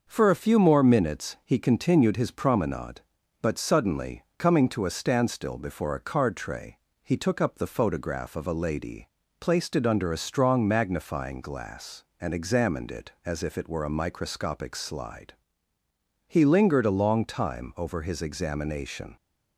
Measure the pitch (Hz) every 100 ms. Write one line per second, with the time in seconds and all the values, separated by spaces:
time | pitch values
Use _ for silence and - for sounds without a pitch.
0 | _ - 208 170 214 226 180 147 131 117
1 | 80 76 - - _ 131 - 117 - 175
2 | 113 101 117 - 143 117 76 64 60 60
3 | _ _ _ _ 113 - - 160 104 71
4 | 64 60 _ _ 175 170 127 - 90 -
5 | - 120 117 - 67 62 71 - 78 69
6 | - 151 127 - - 62 55 _ _ _
7 | _ 135 190 180 156 - 90 - 110 80
8 | 71 67 62 82 78 82 85 73 60 57
9 | - _ _ _ - 175 - 156 120 107
10 | 87 80 - - 127 127 104 110 101 85
11 | - 71 65 65 - 67 55 57 - -
12 | _ _ 87 87 92 123 113 69 60 58
13 | - _ - 82 82 - - 80 76 78
14 | 85 - 85 - 82 73 65 - - 76
15 | 57 53 - _ _ _ _ _ _ _
16 | _ _ _ 175 143 180 214 139 110 95
17 | 104 110 107 - 95 60 62 - 85 85
18 | 80 82 80 73 82 73 76 76 67 -
19 | 50 - _ _ _